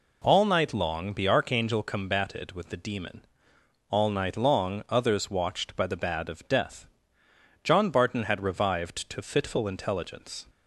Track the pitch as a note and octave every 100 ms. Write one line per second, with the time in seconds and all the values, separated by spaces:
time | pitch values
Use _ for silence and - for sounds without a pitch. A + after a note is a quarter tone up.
0 | _ _ B2 F3+ G#3 F3 D#3 G#2 E2 D#2+
1 | F#2+ F#2+ F#2+ C3 - A#2+ A2+ A2+ - G#2+
2 | F#2+ G2 G2 - - F2+ E2+ F2+ A2 G2+
3 | F2 - _ _ _ _ _ _ _ G2+
4 | G#2+ G2+ F#2 - C3 C3 F#2 G2+ - A#2+
5 | A#2+ G2+ - F#2+ F2+ - - - F#2 F2+
6 | F2+ E2 D#2+ D#2+ - C3 E2 - - _
7 | _ _ _ _ _ _ - F3 G#3+ C3
8 | B2 B2 A2 G2+ G2 F2+ G2+ F2 E2+ -
9 | - - - C#3+ - - G#2 F#2 - F#2+
10 | E2 - - - - _